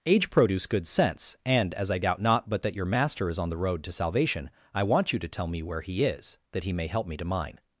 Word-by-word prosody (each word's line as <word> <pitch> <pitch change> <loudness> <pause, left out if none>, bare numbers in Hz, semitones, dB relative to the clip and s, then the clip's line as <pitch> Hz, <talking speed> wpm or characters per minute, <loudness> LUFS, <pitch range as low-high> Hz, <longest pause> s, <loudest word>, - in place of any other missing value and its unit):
Age 190 +2 +5
produce 95 -4 +4
good 100 -7 -1
sense, - - +4
and, 125 -8 +2
as 100 0 -2
I 90 - 0
doubt 90 -1 0
not 115 +1 +2
but 105 -3 -2
that 105 - -1
your 95 -3 -4
master 120 - +1
is 85 - -4
on 85 -2 -2
the 85 - -5
road 90 -3 -2
to - - -8
salvation, - - 0 0.2
I - - -1
want - - +3
you - - -1
to - - -7
tell 90 - -5
me 85 0 -5
where 80 0 -6
he 90 +3 -2
is, - - -2
that 95 - -4
he 95 0 -3
may 85 -2 -3
help 110 +6 -3
me 80 -3 -8
to 85 - -7
mine." 95 +2 -4
95 Hz, 270 wpm, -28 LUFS, 85-105 Hz, 0.2 s, Age